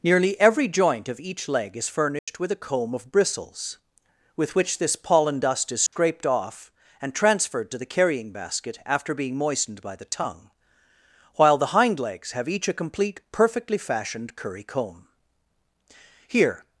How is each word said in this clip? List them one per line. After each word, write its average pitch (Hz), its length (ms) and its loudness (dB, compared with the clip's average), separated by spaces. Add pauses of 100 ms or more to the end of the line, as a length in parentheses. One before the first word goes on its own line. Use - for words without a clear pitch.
Nearly 180 360 4
every 247 280 6
joint 160 420 2
of 123 100 -8
each 180 280 -10
leg 113 300 -4
is 117 100 -6
furnished 147 520 -4
with 180 120 -4
a 202 40 -2
comb 123 400 -4
of 123 160 -10
bristles, - 680 -2 (580)
with 151 200 -2
which 180 240 0
this 156 160 0
pollen 151 440 2
dust 131 320 -2
is 120 100 -4
scraped 165 440 0
off 131 460 -2 (300)
and 135 120 -8
transferred 196 580 0
to 127 60 -10
the 123 80 -8
carrying 143 460 0
basket 98 540 -10
after 143 280 -2
being 135 240 -4
moistened 135 440 -4
by 98 140 -12
the - 140 -18
tongue; 101 400 -6 (840)
while 151 240 8
the 139 140 -2
hind 208 260 4
legs 107 320 -8
have 123 180 -4
each 190 180 -4
a 180 60 -2
complete, 196 480 -4 (100)
perfectly 226 460 0
fashioned 113 580 -6
curry 101 280 -10
comb. 95 440 -6 (1200)
Here 156 380 2 (160)